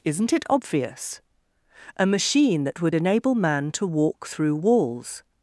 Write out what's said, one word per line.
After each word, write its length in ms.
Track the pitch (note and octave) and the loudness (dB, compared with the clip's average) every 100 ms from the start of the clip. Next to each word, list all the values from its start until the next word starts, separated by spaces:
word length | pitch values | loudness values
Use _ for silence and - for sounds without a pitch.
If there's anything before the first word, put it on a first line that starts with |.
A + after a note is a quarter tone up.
"Isn't 300 | D#3+ D3+ A#3 | -2 0 0
it 120 | E4 - | 0 2
obvious? 720 | F#3 - D3+ A2+ - - - _ _ _ _ _ - - - | -2 0 -2 -2 -8 -12 -14 _ _ _ _ _ -20 -20 -2
A 80 | |
machine 580 | F#3 G3+ - C#4+ C#4+ E3 | 0 2 2 2 4 2
that 180 | C#3 - | -2 -2
would 140 | E3+ | 0
enable 420 | D#3+ F3+ A3 C4 | 2 2 2 0
man 360 | A#3+ E3+ D3 D3 | 0 2 0 -2
to 140 | - G3 | -4 -2
walk 400 | D#3 D3+ - - | 0 0 0 -12
through 280 | - D3+ | -2 0
walls. 680 | D3+ F#3+ A#3+ C3+ A#2+ A#2 - _ _ | 2 2 4 2 -4 -12 -16 _ _